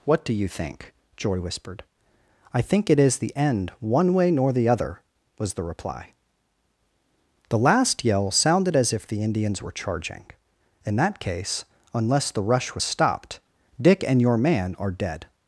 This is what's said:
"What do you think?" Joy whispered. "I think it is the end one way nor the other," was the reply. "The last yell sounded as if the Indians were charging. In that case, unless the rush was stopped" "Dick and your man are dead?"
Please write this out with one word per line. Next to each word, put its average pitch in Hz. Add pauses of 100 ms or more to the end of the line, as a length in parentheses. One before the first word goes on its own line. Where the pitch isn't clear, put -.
"What 156
do 120
you 101
think?" - (220)
Joy 95
whispered. 87 (720)
"I 123
think 202
it 147
is 135
the -
end 123
one 160
way 180
nor 135
the 123
other," 95 (360)
was 101
the 92
reply. 82 (1400)
"The 117
last 190
yell 101
sounded 180
as 127
if 107
the 104
Indians 107
were 71
charging. - (600)
In 104
that 180
case, 92 (280)
unless 120
the 110
rush 117
was 104
stopped" - (400)
"Dick 180
and 127
your 120
man 110
are 98
dead?" 87 (200)